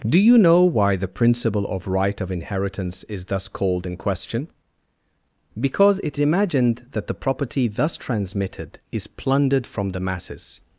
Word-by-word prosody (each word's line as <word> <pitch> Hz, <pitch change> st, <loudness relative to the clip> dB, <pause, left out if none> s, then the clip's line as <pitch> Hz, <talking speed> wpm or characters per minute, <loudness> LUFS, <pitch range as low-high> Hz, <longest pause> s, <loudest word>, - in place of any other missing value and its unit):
Do 135 Hz, -, +4 dB
you 230 Hz, +5 st, +8 dB
know 175 Hz, -3 st, +7 dB
why 105 Hz, -, +3 dB
the 95 Hz, 0 st, -3 dB
principle 115 Hz, 0 st, +1 dB
of 95 Hz, -1 st, -5 dB
right 95 Hz, +1 st, 0 dB
of 95 Hz, -2 st, -4 dB
inheritance 95 Hz, 0 st, -4 dB
is 100 Hz, -4 st, -8 dB
thus 95 Hz, 0 st, -3 dB
called 90 Hz, -2 st, -2 dB
in 90 Hz, -1 st, -6 dB
question? -, -, -2 dB, 1.1 s
Because 200 Hz, +10 st, +3 dB
it 150 Hz, -5 st, -5 dB
imagined 145 Hz, -, +2 dB
that 110 Hz, -2 st, -5 dB
the -, -, -2 dB
property 135 Hz, -1 st, -1 dB
thus 125 Hz, +9 st, -1 dB
transmitted 100 Hz, -4 st, -4 dB
is -, -, -2 dB
plundered 135 Hz, -1 st, +1 dB
from 100 Hz, -2 st, -4 dB
the 95 Hz, 0 st, -6 dB
masses. 95 Hz, -1 st, -4 dB
110 Hz, 155 wpm, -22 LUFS, 95-140 Hz, 1.1 s, you